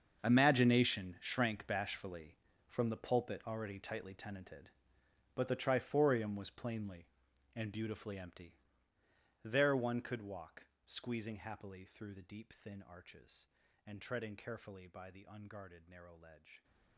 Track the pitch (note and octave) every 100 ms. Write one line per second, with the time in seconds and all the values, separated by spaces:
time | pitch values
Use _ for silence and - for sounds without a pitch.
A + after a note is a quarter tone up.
0 | _ _ G#2+ B2 C#3+ B2+ A#2+ A#2+ B2 -
1 | F#2 F2 - - A#2 G#2 - G2 G2+ -
2 | G2 F2 D#2 _ _ _ _ - A#2 A2
3 | - B2 - G2 - A2 G#2 G2 - A2
4 | F#2+ F#2 A2 G2 F#2 D2 - _ _ _
5 | _ _ _ - B2+ B2+ - B2+ - C#3+
6 | D3 A#2+ G#2+ G2+ G2 - B2 A2+ G2+ F2
7 | - _ _ _ _ A#2 G#2+ G#2 A2 G#2
8 | G#2+ G2 F2+ - E2+ _ _ _ _ _
9 | _ _ _ _ A2+ B2+ C#3+ C3+ A#2+ A#2+
10 | - A#2+ G2+ F#2 D#2+ - - _ - -
11 | A#2+ A#2 G#2+ G#2 A2 G2+ G2+ F#2 F#2 -
12 | G#2 G2 F2+ G#2 A2+ - G#2+ G2+ - F2
13 | - D#2 A#1+ - - _ _ _ - G#2
14 | - A#2+ A2 G2+ - A2+ - F#2+ F#2 F#2+
15 | F#2 F#2+ G2 G#2+ G2+ G#2 F#2+ E2+ E2 F2+
16 | F2 E2 E2 D2+ - - _ _ _